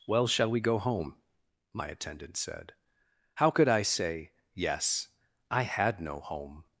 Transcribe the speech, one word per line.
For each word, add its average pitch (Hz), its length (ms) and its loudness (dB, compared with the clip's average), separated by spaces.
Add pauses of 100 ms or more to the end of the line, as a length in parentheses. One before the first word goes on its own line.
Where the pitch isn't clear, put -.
"Well, 117 200 2
shall 117 220 2
we 117 120 0
go 113 180 2
home?" 98 380 -2 (560)
my 73 120 -6
attendant 76 500 -12
said. - 380 -10 (640)
How 156 160 6
could 151 180 6
I 113 140 4
say, 82 480 -2 (240)
"Yes"? - 540 -2 (420)
I 120 100 2
had 107 380 0
no 73 220 -8
home. 73 440 -12 (140)